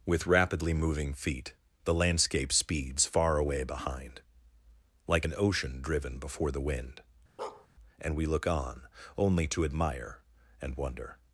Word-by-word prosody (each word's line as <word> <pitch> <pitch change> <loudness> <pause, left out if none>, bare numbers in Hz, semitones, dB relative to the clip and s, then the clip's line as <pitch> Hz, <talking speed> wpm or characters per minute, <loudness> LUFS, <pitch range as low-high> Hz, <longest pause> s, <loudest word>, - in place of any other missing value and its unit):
With 85 +1 0
rapidly 90 -2 +4
moving 75 -3 -1
feet 65 -2 -5 0.3
"The - - +2
landscape 85 -5 +3
speeds 70 -1 +4
far 80 -2 +3
away 70 -2 0
behind 65 +1 -8 0.8
Like 85 0 +2
an 80 - -3
ocean 90 -11 0
driven 70 -2 -4
before 75 +2 -3
the 70 - -5
wind," 70 -3 -5 1.0
and 80 - -3
we 80 +1 -1
look 80 -1 -1
on 75 -7 -3 0.3
only 95 -5 +3
to 80 +1 0
admire 80 -3 -3 0.4
and 65 -3 -8
wonder. 65 -3 -8
75 Hz, 140 wpm, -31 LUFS, 70-80 Hz, 1.0 s, rapidly